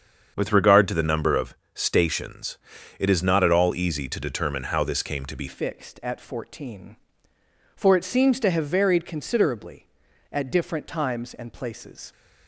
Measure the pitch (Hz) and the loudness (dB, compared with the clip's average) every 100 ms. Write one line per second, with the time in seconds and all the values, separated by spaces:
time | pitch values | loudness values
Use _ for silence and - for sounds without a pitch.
0 | _ _ _ - 101 104 98 101 95 82 | _ _ _ -4 2 6 8 8 6 0
1 | 80 78 76 69 65 - _ - - 98 | 0 0 2 0 -2 -12 _ -8 0 2
2 | 85 - 53 52 53 - - - - - | 2 -2 -8 -12 -14 -16 -20 -20 -20 -4
3 | 95 92 92 95 90 85 90 73 90 73 | 0 2 4 2 4 4 2 0 -4 -4
4 | 65 - 71 - 78 69 64 80 73 71 | -6 -6 -8 -4 -4 -4 -4 -2 -2 -4
5 | - 73 67 67 73 - 139 - - - | -6 -8 -8 -10 -12 -8 -8 -8 -20 -12
6 | 123 123 - 127 - - 135 107 95 - | -10 -10 -10 -10 -10 -12 -12 -12 -16 -20
7 | _ _ _ _ _ _ _ _ 196 185 | _ _ _ _ _ _ _ _ 4 4
8 | - 254 269 254 202 165 147 180 196 175 | 2 2 4 4 2 0 0 0 2 2
9 | - 156 - 233 170 113 90 71 _ _ | 0 -10 -2 2 2 0 -10 -18 _ _
10 | _ _ _ 143 135 175 - 156 - 165 | _ _ _ -6 -2 -2 -2 -8 -6 -4
11 | 139 120 123 - 117 - 123 113 - - | -4 -4 -8 -10 -14 -8 -8 -8 -16 -18
12 | - _ _ _ | -20 _ _ _